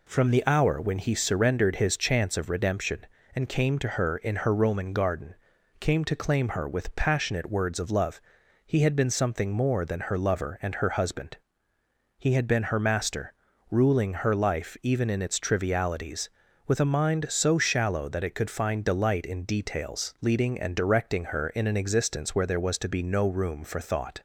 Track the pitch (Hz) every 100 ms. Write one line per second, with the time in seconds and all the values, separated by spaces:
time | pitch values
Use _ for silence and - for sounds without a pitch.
0 | _ - 127 123 131 147 123 71 101 95
1 | 117 107 - 95 117 127 101 - 98 -
2 | - 123 95 - 82 87 98 95 - -
3 | - _ _ - 127 - 131 143 113 -
4 | 85 85 113 104 113 107 110 101 95 101
5 | 95 82 69 - _ _ _ _ - 156
6 | 156 151 - 143 123 92 71 90 - -
7 | - 151 - 95 - 101 90 82 87 104
8 | 82 - _ _ _ _ _ 160 151 143
9 | 127 - 123 117 101 101 135 113 80 85
10 | - 92 95 90 71 - 98 - 98 -
11 | 107 - - - _ _ _ _ _ _
12 | _ _ 135 131 120 117 110 110 110 107
13 | - - 67 _ _ _ _ 113 131 135
14 | 98 90 113 101 104 85 - - 123 127
15 | 117 98 92 - - 101 92 90 92 82
16 | 80 76 - _ _ _ - 131 143 143
17 | 156 160 151 - 151 165 - 127 113 85
18 | 71 85 90 - 107 - 107 107 104 92
19 | 107 92 - 92 87 104 - 76 76 -
20 | - _ 117 117 123 123 90 90 92 110
21 | - 95 85 78 78 - 110 104 95 110
22 | - - 76 101 90 87 90 87 92 92
23 | 90 101 101 92 92 76 - 82 - 78
24 | 64 -